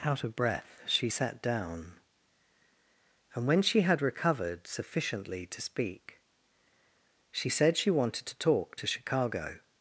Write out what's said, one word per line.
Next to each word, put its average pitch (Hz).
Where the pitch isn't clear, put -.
Out 147
of 113
breath, -
she -
sat 113
down, 87
and 120
when 170
she 214
had 170
recovered 120
sufficiently 95
to -
speak -
she -
said 156
she -
wanted 131
to -
talk 117
to -
Chicago. 101